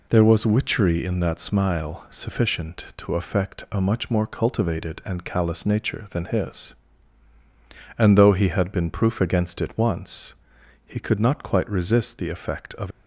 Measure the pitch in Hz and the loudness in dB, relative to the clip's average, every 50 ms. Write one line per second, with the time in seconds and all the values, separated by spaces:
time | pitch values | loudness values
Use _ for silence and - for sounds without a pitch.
0 | _ _ - 113 110 110 113 104 - 113 104 117 - - - - 104 87 85 85 | _ _ 6 6 8 8 6 4 4 2 2 2 2 0 0 2 2 2 2 0
1 | 67 92 90 90 87 85 80 - - - - 101 98 95 87 80 78 76 78 - | -2 -2 -2 0 0 -2 -2 -2 -4 0 0 0 2 2 0 -2 -4 -6 -10 -12
2 | - - - - - 107 - - 120 - - - 80 80 85 - - - - - | -16 -16 -14 -10 -10 -8 -2 -2 -2 -2 -2 -6 -8 -8 -10 -12 -14 -14 -16 -14
3 | - - 82 85 - - - 101 95 - - - - _ - 101 95 95 107 - | -8 -4 -4 -4 -4 -2 -2 -2 -2 -2 -8 -16 -12 _ -4 0 0 0 0 -2
4 | - - 113 107 110 - - - 113 127 - - 95 85 82 82 82 82 80 - | -2 -2 -2 -2 -2 -2 -2 -2 -2 0 0 0 -2 0 -2 -4 -4 -8 -10 -8
5 | - - 92 90 - - - 90 87 85 82 - - 104 104 107 - - - 80 | -8 -6 -6 -6 -8 -4 -4 -2 -2 -2 -2 -2 0 0 0 0 -2 -4 -8 -8
6 | 98 - - 87 87 - - 110 87 - - - - - - _ _ _ _ _ | -14 -8 -6 -6 -4 -2 -2 -4 -4 -4 -6 -10 -10 -10 -12 _ _ _ _ _
7 | _ _ _ _ _ _ _ _ _ _ _ _ _ _ - - - - - - | _ _ _ _ _ _ _ _ _ _ _ _ _ _ -20 -20 -20 -16 0 4
8 | 117 104 101 98 101 104 98 90 101 90 80 101 90 95 - 92 85 82 - - | 6 6 8 8 8 8 6 4 2 2 2 0 -2 0 0 -2 -2 -2 -2 0
9 | 113 113 - - 98 85 92 90 87 - - - 90 - - - 113 117 90 87 | 0 0 2 0 0 2 2 0 0 -2 -4 -4 -6 -4 -2 -2 0 0 -2 -4
10 | 90 - - - - - - _ _ _ _ _ - - _ _ _ _ - 120 | -6 -6 -6 -6 -6 -8 -12 _ _ _ _ _ -20 -20 _ _ _ _ -10 -10
11 | - - 113 101 110 123 143 - - - - 92 - - 101 92 87 95 110 120 | -2 -2 0 0 2 0 0 -2 -4 0 0 0 0 0 -2 -2 0 2 2 2
12 | - - - - 92 80 - - - - 76 - - - - - - 90 - _ | 2 -2 -4 -4 -6 -6 -6 -6 -6 -8 -8 -8 -10 -16 -10 -10 -10 -10 -10 _
13 | _ | _